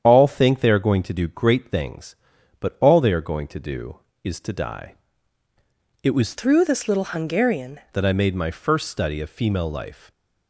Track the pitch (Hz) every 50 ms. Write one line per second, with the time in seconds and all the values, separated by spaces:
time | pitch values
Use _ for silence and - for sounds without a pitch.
0 | _ 117 120 127 143 139 - - 135 127 135 - - 117 104 101 98 110 101 95
1 | 92 - 92 85 87 80 - - - 117 120 131 127 _ - 85 71 64 - -
2 | - - - _ _ _ _ _ _ _ _ _ - 98 - _ 127 139 165 170
3 | 135 110 90 82 78 - 78 76 73 - - 78 69 76 69 62 60 60 - _
4 | _ _ _ _ _ 98 82 - _ - 98 85 76 58 53 50 50 - - _
5 | _ _ _ _ _ _ _ _ _ _ _ _ _ _ _ _ _ _ _ _
6 | - 139 127 139 110 - - - - 254 285 330 359 330 277 - - - 202 190
7 | 190 - - 165 160 151 160 196 247 247 202 139 127 127 139 - _ _ - 98
8 | 92 98 95 95 101 98 92 92 82 82 - - - - 156 151 - - - -
9 | 92 78 76 76 76 - _ - 117 107 101 92 85 80 73 67 53 - - _
10 | - - _ _ _ _ _ _ _